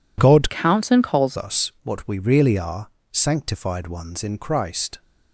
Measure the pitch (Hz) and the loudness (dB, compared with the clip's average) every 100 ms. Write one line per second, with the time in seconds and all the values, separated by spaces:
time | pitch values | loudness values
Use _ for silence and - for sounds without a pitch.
0 | _ - 127 151 - - 165 208 - 247 | _ 4 6 6 4 -2 0 0 4 2
1 | 240 143 131 - - - - _ 120 101 | 4 0 0 -2 -8 -6 -6 _ -8 -8
2 | - 98 98 139 139 98 85 87 - _ | -6 -4 2 4 4 2 -2 -8 -12 _
3 | _ - 147 151 - 101 95 90 85 85 | _ -4 -2 -2 -4 -6 -4 -6 -8 -12
4 | 82 87 104 104 - 151 90 - - - | -10 -10 -8 -8 -4 -4 -4 -6 -8 -10
5 | _ _ _ | _ _ _